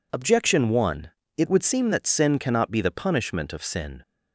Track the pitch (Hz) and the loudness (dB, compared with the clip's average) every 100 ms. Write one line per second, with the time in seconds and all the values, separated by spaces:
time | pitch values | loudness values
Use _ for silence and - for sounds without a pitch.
0 | _ 135 131 233 - 160 113 117 101 73 | _ -8 2 2 4 2 4 2 0 -2
1 | - _ _ - 165 190 - 262 240 175 | -10 _ _ -4 2 2 2 0 0 -2
2 | - - 147 143 135 117 113 110 90 - | -2 0 2 2 0 0 0 0 -2 -2
3 | 190 156 - 87 73 78 - - 76 67 | -2 -2 -2 -6 -6 -8 -8 -8 -8 -12
4 | - _ _ | -20 _ _